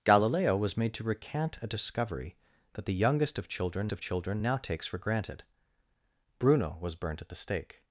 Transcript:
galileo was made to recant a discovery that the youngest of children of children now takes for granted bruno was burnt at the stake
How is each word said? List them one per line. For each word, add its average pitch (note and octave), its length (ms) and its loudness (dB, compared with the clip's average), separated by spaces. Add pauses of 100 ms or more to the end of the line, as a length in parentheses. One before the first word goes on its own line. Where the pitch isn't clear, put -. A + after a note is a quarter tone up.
galileo G#2+ 540 6
was G#2 200 0
made A2+ 180 0
to - 80 -10
recant D3 580 -4
a A#2 60 -6
discovery G2+ 680 -4 (380)
that - 120 -10
the G2 80 0
youngest C#3 440 2
of F#2 100 -6
children F#2+ 440 -2
of F#2+ 100 -6
children F#2+ 440 -4
now B2 160 0
takes - 280 -6
for - 120 -6
granted G#2+ 460 -4 (960)
bruno B2 420 4
was E2+ 160 -4
burnt D#2+ 260 -6
at - 80 -16
the F2 60 -10
stake - 420 -6 (120)